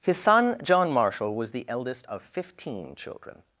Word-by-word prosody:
His 185 -1 +1
son, 230 +5 +4
John 180 -2 +3
Marshall, 115 -4 0
was 115 -1 -6
the 125 0 -9
eldest 125 +1 -7
of - - -11
fifteen 180 0 -11
children. 455 +1 -16
180 Hz, 165 wpm, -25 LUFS, -, -, son